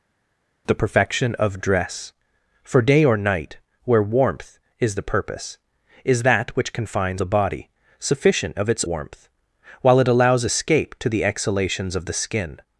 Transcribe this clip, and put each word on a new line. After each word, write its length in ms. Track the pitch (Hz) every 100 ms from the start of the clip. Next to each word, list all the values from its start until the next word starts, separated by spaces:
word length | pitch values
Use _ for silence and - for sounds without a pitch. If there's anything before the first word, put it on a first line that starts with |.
| _ _ _ _ _ _ -
The 80 |
perfection 600 | 107 110 107 98 - 127 104
of 240 | 104 95
dress, 520 | 95 92 85 - - _ _ _ _ _
for 180 | - 135
day 220 | 113 143
or 120 | 147 107
night, 420 | 101 92 71 - _ _
where 180 | - 113
warmth 560 | 104 120 123 73 - _ _ _
is 160 | 117 98
the 60 |
purpose, 560 | - 104 - - - - _ _ _ _
is 180 | - 120
that 340 | 123 107 117 -
which 160 | -
confines 500 | - 107 104 92 92
the 80 | 92
body 420 | 104 98 73 - _ _ _
sufficient 580 | - - 190 - 85 -
of 120 | 104
its 160 | 113
warmth, 460 | - 82 71 - _ _ _ _ - -
while 180 | 127 131
it 80 | 127
allows 360 | 120 123 127
escape 500 | 117 - - 151 85 -
to 100 | 127
the 140 | 110
exhalations 720 | 87 - - 98 95 - 95
of 100 | 87 90
the 60 |
skin. 480 | - - 113 85 65 _